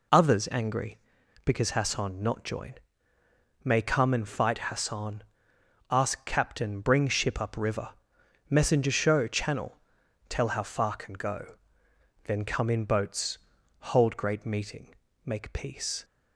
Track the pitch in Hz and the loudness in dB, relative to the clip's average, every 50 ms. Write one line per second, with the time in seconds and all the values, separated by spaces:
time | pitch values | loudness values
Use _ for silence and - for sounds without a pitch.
0 | _ _ - 160 170 147 113 98 104 - - 127 110 110 - - - - - _ | _ _ 6 8 8 8 4 2 2 -4 -4 -4 -2 -2 -4 -4 -6 -6 -12 _
1 | _ _ _ _ _ _ _ - _ - 127 - 120 - - 117 104 - - - | _ _ _ _ _ _ _ -2 _ 0 2 2 0 0 0 0 -2 0 -2 -2
2 | 101 98 92 95 104 113 - - - - - - - - 127 - _ _ _ _ | -4 -4 -4 -2 -2 -2 -2 -2 -6 -8 -8 -8 -8 -12 -16 -20 _ _ _ _
3 | _ _ _ _ _ _ _ _ _ _ _ _ _ 131 117 113 107 - - 139 | _ _ _ _ _ _ _ _ _ _ _ _ _ 0 0 0 2 0 2 2
4 | 131 131 127 117 107 101 - - 113 110 117 - - - 110 - - - 113 104 | 4 4 2 0 -2 -6 -2 0 0 0 0 -2 -6 -8 -6 -6 -6 -6 -6 -6
5 | 107 107 107 104 - _ _ _ _ _ _ _ _ _ _ _ _ _ 127 127 | -6 -8 -8 -10 -16 _ _ _ _ _ _ _ _ _ _ _ _ _ 2 2
6 | 135 - - - _ - - 147 123 - - - 117 104 101 101 104 127 127 143 | 2 2 -2 -6 _ -2 -2 -2 -2 -2 -4 -4 -4 -4 -4 -2 4 4 4 4
7 | 143 131 - - - 131 - - 110 - - 113 107 110 110 113 117 - - _ | 4 2 0 0 0 0 0 -2 -6 -6 -4 -2 -2 -2 -2 -2 -8 -10 -14 _
8 | _ _ _ _ _ _ _ _ _ _ 139 147 147 - 165 143 131 139 131 - | _ _ _ _ _ _ _ _ _ _ 4 4 4 6 4 2 2 2 0 2
9 | - 160 156 151 117 107 - - - - 147 120 82 - - _ _ _ _ _ | 4 4 4 4 2 0 -2 -2 -2 -2 -2 -2 -4 -8 -12 _ _ _ _ _
10 | _ _ _ _ _ _ - - 120 110 104 117 101 - - - 113 107 104 - | _ _ _ _ _ _ -2 0 0 0 0 -4 -4 -4 -2 -2 -2 -2 -2 -8
11 | - - 98 98 - 104 101 - - - - _ _ _ _ _ _ _ _ _ | -12 -14 -12 -6 -6 -6 -6 -6 -10 -14 -18 _ _ _ _ _ _ _ _ _
12 | _ _ _ _ _ - 107 104 107 - - - 117 113 117 113 110 104 113 104 | _ _ _ _ _ -4 -2 -2 -2 -4 -2 0 0 2 0 0 0 2 0 0
13 | 101 - - - - - - - _ _ _ _ _ _ _ _ - - - 131 | 0 -2 -4 -6 -6 -6 -8 -10 _ _ _ _ _ _ _ _ -12 2 4 6
14 | 117 113 110 - - 104 107 107 - 113 107 104 104 - - - 127 - - _ | 6 6 2 -2 -2 -2 -4 -4 -4 -4 -4 -4 -4 -6 -12 -16 -18 -20 -20 _
15 | _ _ _ _ _ 131 110 107 - - - - - 139 131 - - - - - | _ _ _ _ _ -6 -6 -6 -8 -10 -12 -10 -10 -10 -10 -8 -8 -6 -6 -8
16 | - _ _ _ _ _ _ | -12 _ _ _ _ _ _